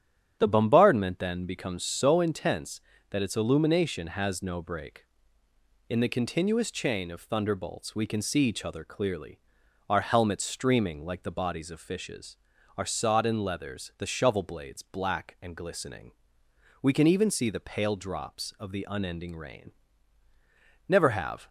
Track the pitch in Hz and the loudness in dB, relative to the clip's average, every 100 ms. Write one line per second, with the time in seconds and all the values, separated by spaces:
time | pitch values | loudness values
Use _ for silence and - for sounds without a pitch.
0 | _ _ _ _ 107 110 107 147 202 123 | _ _ _ _ 4 4 8 10 10 8
1 | 95 90 90 90 90 92 95 90 - - | 0 -2 -4 -4 -6 -6 -6 -6 -6 2
2 | 131 170 170 147 170 95 69 - _ _ | 4 4 2 0 -2 -2 -6 -16 _ _
3 | _ 101 98 113 110 143 156 170 165 - | _ -4 -2 -2 2 4 4 2 0 -4
4 | 87 101 101 90 92 87 82 82 67 - | -8 -4 -4 -2 -4 -6 -6 -10 -10 -18
5 | _ _ _ _ _ _ _ _ _ 117 | _ _ _ _ _ _ _ _ _ -2
6 | 120 127 120 - 196 226 233 - 151 104 | 0 0 -2 0 0 0 -2 -4 -2 -2
7 | 87 87 - 110 104 98 85 85 - 104 | -6 -10 -4 -2 0 -2 -4 -10 -8 -4
8 | 110 107 - 147 131 - 85 87 - - | -2 -2 0 2 2 0 -8 -10 -14 -4
9 | 101 85 69 - _ _ _ _ - 101 | -4 -4 -10 -18 _ _ _ _ 0 0
10 | - 117 110 95 - - 131 127 98 76 | 4 4 4 0 -6 -2 2 2 2 -6
11 | 82 90 98 87 90 82 80 82 - 90 | -8 -8 -6 -4 -4 -4 -10 -16 -10 -10
12 | - 50 - - _ _ _ - 101 - | -10 -14 -18 -20 _ _ _ -8 -4 -2
13 | 113 110 113 113 98 85 73 65 - _ | 2 2 2 0 -2 -6 -10 -14 -16 _
14 | 101 - 127 104 85 82 69 - - 95 | -8 2 2 2 -4 -10 -10 -14 -12 -4
15 | 92 87 - _ 90 82 85 - 76 53 | -2 -4 -6 _ -14 -10 -10 -10 -12 -14
16 | 55 _ _ _ _ _ _ _ 135 135 | -18 _ _ _ _ _ _ _ 0 6
17 | 151 190 214 - 117 90 - - 104 101 | 6 6 2 2 -2 -2 -8 -2 -2 -2
18 | 95 82 69 - - - 104 98 - 101 | -4 -6 -8 -10 -12 -10 -8 -8 -6 -4
19 | 92 85 87 82 73 53 - _ _ _ | -4 -6 -8 -10 -12 -16 -20 _ _ _
20 | _ _ _ _ _ _ _ _ - 190 | _ _ _ _ _ _ _ _ 2 4
21 | 147 101 69 57 - | 4 2 -6 -10 -12